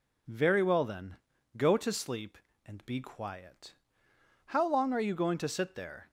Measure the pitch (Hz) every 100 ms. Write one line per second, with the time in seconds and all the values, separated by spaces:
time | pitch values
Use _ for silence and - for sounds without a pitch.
0 | _ _ - 113 156 196 185 175 120 95
1 | 95 92 _ _ _ 117 147 214 233 202
2 | - 117 107 - _ _ - 104 - 123
3 | 127 - 104 92 90 _ - - _ _
4 | _ _ _ _ - 277 339 277 262 240
5 | 214 175 170 175 147 - 185 - 87 120
6 | -